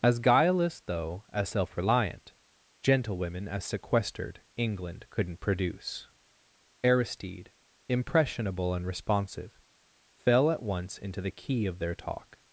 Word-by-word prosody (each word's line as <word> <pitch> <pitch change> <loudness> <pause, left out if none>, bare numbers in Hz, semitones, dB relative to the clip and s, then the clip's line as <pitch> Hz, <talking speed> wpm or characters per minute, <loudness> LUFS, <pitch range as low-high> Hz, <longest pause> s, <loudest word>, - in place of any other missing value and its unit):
As 120 0 +6
guileless, 170 +8 +5
though 85 +4 -5
as 100 -1 -1
self - - -2
reliant, - - +1 0.5
gentlewomen 100 -8 +1
as 100 -1 -4
sequestered - - -1 0.2
England 100 -7 -3
couldn't 90 -5 -3
produce. 95 -3 -2 0.7
Aristide, 115 -8 +1 0.4
impressionable 120 - +1
and 90 0 -3
responsive, 100 +2 -2 0.5
fell 125 +6 +5
at 160 - -2
once 95 -3 -4
into 100 0 -7
the 95 0 -3
key 120 -7 -2
of 90 -1 -4
their 85 0 -2
talk. - - -9
100 Hz, 120 wpm, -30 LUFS, 90-120 Hz, 0.7 s, As